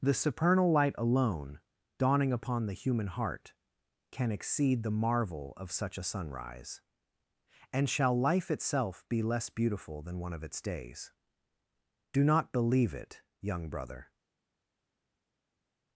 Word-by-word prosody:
The 140 +1 +5
supernal 175 +4 +4
light 145 -2 +4
alone, 115 - +1 0.4
dawning 135 0 +4
upon 120 -1 -1
the 100 - -3
human 115 0 -1
heart, 90 - -5 0.6
can 120 -3 -2
exceed 130 +4 +1
the 110 -1 -2
marvel 105 - -1
of 95 0 -10
such 95 0 -3
a 95 - -6
sunrise. 70 - -6 0.9
And 135 +1 +1
shall 130 -3 +3
life 165 +8 +2
itself 125 - -1
be 115 -2 +1
less 115 +1 -1
beautiful 105 -10 -3
than 85 +3 -8
one 90 0 -6
of 80 -1 -9
its 80 - -6
days? - - -8 1.0
Do 140 - +5
not 155 +2 +4
believe 120 -1 +3
it, - - -12 0.2
young 85 -2 -4
brother. 65 -2 -9
115 Hz, 130 wpm, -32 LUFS, 90-130 Hz, 1.0 s, The